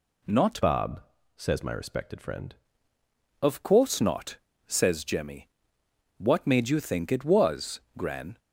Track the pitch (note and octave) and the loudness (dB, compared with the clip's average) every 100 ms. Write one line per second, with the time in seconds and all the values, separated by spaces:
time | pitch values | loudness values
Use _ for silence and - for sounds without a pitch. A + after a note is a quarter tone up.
0 | _ _ - A2 G#3 - E2+ C2 G#1+ - | _ _ 0 2 2 2 2 2 -2 -8
1 | - _ _ _ - C#2 C2 A1+ - - | -16 _ _ _ -2 -2 -2 -6 -6 -8
2 | - - - G1+ - - _ _ _ _ | -8 -12 -10 -8 -10 -14 _ _ _ _
3 | _ _ _ _ C#3+ - - G#3 C4+ - | _ _ _ _ -2 -2 4 6 6 2
4 | G2+ A#1 - - _ _ _ - G2 D#2+ | 0 0 -10 -18 _ _ _ 0 2 0
5 | - E2+ D2 C#2+ _ _ _ _ _ _ | -4 -6 -6 -14 _ _ _ _ _ _
6 | _ _ G2+ E3+ - B2+ A#2+ D3+ - F2 | _ _ 0 2 4 2 2 -4 -2 -4
7 | E2+ B2+ C#3+ G3+ A#2 C#2 - - _ - | -2 -4 2 4 2 0 -10 -12 _ -8
8 | E2+ C2+ D2 A#2 _ | -6 -6 -10 -16 _